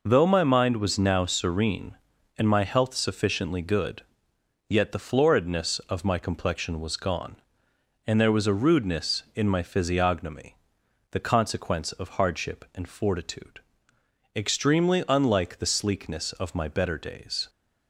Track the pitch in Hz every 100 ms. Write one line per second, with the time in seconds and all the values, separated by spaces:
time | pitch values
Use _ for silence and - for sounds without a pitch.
0 | 101 127 175 190 151 127 123 113 101 -
1 | 98 95 90 - 92 87 110 90 - -
2 | _ _ _ - 107 104 98 131 127 -
3 | - - 101 - 85 90 85 104 85 -
4 | _ _ _ _ _ _ _ 104 101 104
5 | - 123 156 135 85 85 - - - 90
6 | 98 87 - 82 92 82 - 80 80 -
7 | 95 87 - - _ _ _ _ _ _
8 | - 110 110 107 104 98 143 165 98 82
9 | - - - - 107 92 85 101 87 87
10 | 90 85 82 71 - _ _ _ _ _
11 | _ 117 - 117 107 - - 85 78 -
12 | 92 - 92 82 - 82 - - 85 -
13 | 104 87 - - - - _ _ _ _
14 | _ _ _ 113 104 - 143 160 175 180
15 | - 139 135 101 87 - 101 - 104 98
16 | - 78 - - 92 87 78 92 87 78
17 | - - - - - _ _ _